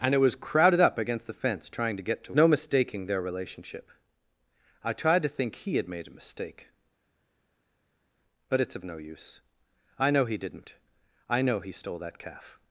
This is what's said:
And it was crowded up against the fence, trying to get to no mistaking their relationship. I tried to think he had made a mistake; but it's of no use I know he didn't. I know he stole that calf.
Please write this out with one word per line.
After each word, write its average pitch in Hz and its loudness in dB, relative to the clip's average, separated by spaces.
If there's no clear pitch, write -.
And 131 2
it - 4
was 135 4
crowded 170 4
up 170 6
against 117 -4
the 110 -10
fence, - -4
trying 113 -2
to 95 -8
get 107 -2
to 92 -12
no 156 8
mistaking 131 2
their 95 0
relationship. 90 -8
I 117 -2
tried 165 4
to 147 -2
think 123 -4
he 190 -6
had 101 0
made 87 -8
a 71 -20
mistake; - -12
but 131 0
it's - -2
of 92 -12
no 85 -8
use 78 -14
I 139 2
know 139 4
he 110 -2
didn't. - -10
I 120 0
know 123 0
he 92 -10
stole 90 -8
that 85 -10
calf. - -16